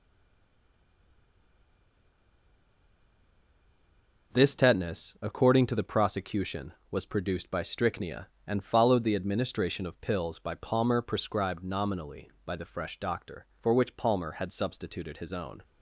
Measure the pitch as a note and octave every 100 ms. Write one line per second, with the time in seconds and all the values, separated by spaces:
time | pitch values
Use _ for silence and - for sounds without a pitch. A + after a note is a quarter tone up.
0 | _ _ _ _ _ _ _ _ _ _
1 | _ _ _ _ _ _ _ _ _ _
2 | _ _ _ _ _ _ _ _ _ _
3 | _ _ _ _ _ _ _ _ _ _
4 | _ _ _ A#2+ C#3 - B2+ G#2 E2+ -
5 | - - G#2+ - B2+ C3 B2 G#2+ F#2+ A2
6 | G2+ G2 - G#2 F#2 E2 D2 - _ G2
7 | - G#2+ F#2+ F#2 - F#2 E2+ - A#2 -
8 | F2 A#1+ - _ - G#2 - A2+ A#2+ B2+
9 | A2+ G2+ F#2+ G2+ B2+ - F2+ - F2+ -
10 | - G2+ E2 D#2+ E2+ E2 - A2+ A#2 A#2+
11 | - G#2+ - G#2+ F#2+ F2+ F#2 F#2+ G2+ F#2
12 | D2 D2+ - _ - F2 E2+ - D#2 -
13 | F#2+ F2 - D2 _ _ A#2 A#2+ B2 -
14 | A#2+ G2 D#2+ - F#2 - F#2+ - F2 G2
15 | D#2+ D2+ E2 F2+ C#2+ G1+ - _